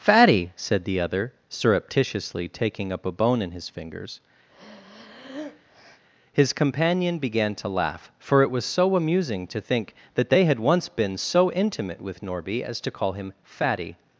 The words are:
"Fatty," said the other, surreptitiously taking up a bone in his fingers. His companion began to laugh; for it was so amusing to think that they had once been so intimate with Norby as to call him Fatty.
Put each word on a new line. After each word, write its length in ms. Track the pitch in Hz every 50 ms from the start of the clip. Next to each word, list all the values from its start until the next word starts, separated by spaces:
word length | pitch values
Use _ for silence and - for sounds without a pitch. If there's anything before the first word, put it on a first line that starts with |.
"Fatty," 500 | - - 208 226 247 202 127 95 85 87 -
said 300 | - - - 110 95 90
the 140 | 98 95 92
other, 320 | 87 82 90 95 107 131 _ _ _
surreptitiously 1000 | _ - - - 117 101 87 - - - 139 131 - - 101 - - - 92 87
taking 440 | 87 - - 117 107 - - 101 95
up 140 | 92 87 -
a 60 | 95
bone 280 | 90 90 107 120 127 120
in 120 | 101 87
his 180 | 85 87 82 -
fingers. 500 | _ 85 82 82 87 92 95 - - - _ _ _ _ _ _ _ - - 214 214 202 196 196 208 214 226 - - - 262 269 262 285 311 277 - _ _ _ _ _ - - - _ _ _ _ _ _ _
His 220 | _ - 143 127 -
companion 640 | - 151 143 123 139 165 165 180 185 180 175 175 160
began 360 | 139 123 110 113 107 104 104
to 120 | - - 104
laugh; 420 | 95 92 85 78 80 85 - - _
for 240 | _ - - 143 139
it 100 | 135 -
was 140 | 127 123 -
so 320 | - - - 180 190 190
amusing 500 | 180 160 156 170 190 175 139 107 92 90 -
to 120 | - 110
think 320 | - - 127 120 104 - _ - - _ _
that 160 | - 120 -
they 140 | - 185 185
had 140 | 160 139 113
once 300 | 110 131 170 180 - -
been 300 | _ - 110 98 95 95
so 340 | - - - 175 185 180
intimate 480 | 175 180 202 220 - - 104 92 87 -
with 220 | - 98 90 -
Norby 400 | - 95 90 87 80 92 104 120
as 180 | 127 120 117 -
to 100 | - 127
call 220 | - - 107 95
him 220 | 95 101 95 95 - _ _
Fatty. 540 | _ - - 156 135 110 - 85 87 87 _ _ _ _